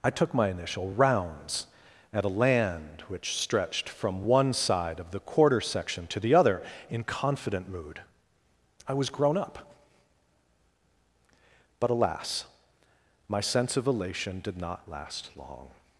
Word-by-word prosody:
I - - +5
took 170 - 0
my 115 -6 +3
initial 90 +1 -5
"rounds" 95 - +1 0.5
at 100 -1 0
a - - +2
"land" 95 -9 +1
which - - -4
stretched - - 0
from 95 +2 -4
one 130 +2 +5
side 85 -5 +1
of 85 0 -13
the 100 - -6
quarter 150 -7 +5
section 90 -4 -4
to - - -4
the - - +2
other, - - +7 0.3
in 115 0 -5
confident 130 -11 -3
mood. 85 -5 -11 0.9
I 135 - -2
was 135 -2 0
grown 145 +1 +2
up! - - -7 2.1
But 120 - +2
alas! 120 -1 0 0.8
my 100 -1 -1
sense 125 +5 +1
of 135 0 -1
elation 95 -5 -2
did 95 -2 -8
not 90 0 -8
last - - -9
long. 65 0 -16
100 Hz, 140 wpm, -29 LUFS, 90-125 Hz, 2.1 s, other